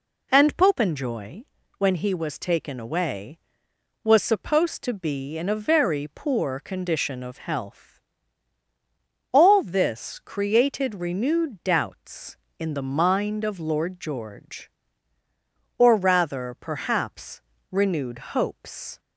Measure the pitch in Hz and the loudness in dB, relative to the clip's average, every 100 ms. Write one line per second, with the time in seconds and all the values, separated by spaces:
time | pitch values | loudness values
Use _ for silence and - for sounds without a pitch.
0 | _ _ _ 269 294 - 392 - 202 143 | _ _ _ 4 4 4 2 4 0 0
1 | 127 117 101 170 285 _ _ _ 196 180 | -4 -4 -8 -12 -16 _ _ _ 0 2
2 | 202 180 156 - - 170 - 127 117 165 | -2 -2 -4 -6 -2 -2 -2 -8 -4 -2
3 | 165 101 107 165 _ _ _ _ _ _ | -2 -4 -10 -16 _ _ _ _ _ _
4 | 220 220 - 214 - 302 339 - - 202 | 4 4 4 -2 2 0 0 -2 -6 -4
5 | 160 139 135 156 180 214 214 320 226 147 | -4 -4 -6 -4 -4 -2 2 2 2 -2
6 | 147 - 302 247 147 135 - 185 180 156 | -6 -6 -2 0 0 -4 -6 -6 -2 -2
7 | - 127 127 - - 143 101 _ _ _ | -2 -6 -8 -10 -6 -4 -6 _ _ _
8 | _ _ _ _ _ _ _ _ _ _ | _ _ _ _ _ _ _ _ _ _
9 | _ _ _ 269 359 415 208 190 151 113 | _ _ _ 6 8 6 4 0 0 0
10 | - - - - 202 220 277 - 262 202 | -12 -16 -10 -4 2 4 2 0 -4 -2
11 | 175 180 254 339 320 202 - 165 107 - | -4 -2 0 0 -2 -4 0 2 0 -8
12 | - - - - _ _ 160 143 135 143 | -20 -18 -18 -20 _ _ -4 -4 -2 0
13 | 175 196 208 214 214 190 156 151 175 180 | 2 2 -2 -4 -6 -6 -2 -2 -2 -6
14 | 160 135 107 101 - - - _ _ _ | -8 -6 -8 -14 -16 -18 -18 _ _ _
15 | _ _ _ _ _ _ _ _ 240 220 | _ _ _ _ _ _ _ _ 6 6
16 | 185 180 165 135 123 123 - 151 - 202 | 4 4 2 -2 -6 -8 -8 -6 -2 -2
17 | 113 - - - _ _ _ 185 202 165 | -2 -8 -18 -18 _ _ _ -2 0 0
18 | 127 120 - 269 147 - - - - - | -4 -8 -4 -2 -2 -4 -18 -16 -16 -16
19 | _ | _